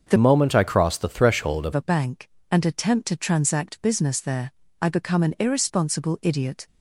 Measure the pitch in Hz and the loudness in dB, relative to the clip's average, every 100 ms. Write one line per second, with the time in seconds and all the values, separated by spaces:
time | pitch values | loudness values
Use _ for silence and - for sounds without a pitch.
0 | _ - 123 143 143 113 95 98 85 - | _ 4 6 6 4 2 2 2 2 0
1 | 87 - 120 - 76 76 76 143 - 165 | -8 2 2 2 -4 -4 -4 -4 -2 -2
2 | 127 - - _ _ 175 165 - 196 233 | -2 -8 -18 _ _ 0 0 -2 -2 -2
3 | - 165 - 165 147 151 147 - 220 226 | -2 -6 -2 0 0 -2 -6 -6 -4 -2
4 | 147 127 - 131 127 _ _ _ 170 170 | -2 -2 -4 -6 -8 _ _ _ -2 -2
5 | - 180 165 - 233 269 - 190 156 - | -2 0 0 0 -2 -2 -2 -2 -2 -4
6 | 156 165 175 147 131 - - _ | -4 -2 -2 -2 -6 -8 -18 _